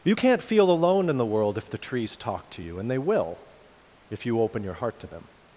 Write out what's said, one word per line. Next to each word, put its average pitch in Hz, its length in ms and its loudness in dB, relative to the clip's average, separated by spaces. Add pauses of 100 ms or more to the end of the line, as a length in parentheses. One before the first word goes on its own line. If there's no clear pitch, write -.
You 202 120 4
can't 240 280 4
feel 202 300 4
alone 175 380 4
in 143 80 0
the 123 80 2
world 104 320 2
if - 120 -8
the 113 80 -8
trees 117 380 -6
talk - 360 -8
to - 120 -14
you, 85 160 -10
and 110 120 -6
they 131 80 -2
will 131 400 -2 (720)
if 107 160 -10
you 113 140 0
open 110 240 -2
your 92 100 -8
heart 113 260 -6
to 104 60 -16
them. 85 220 -18 (300)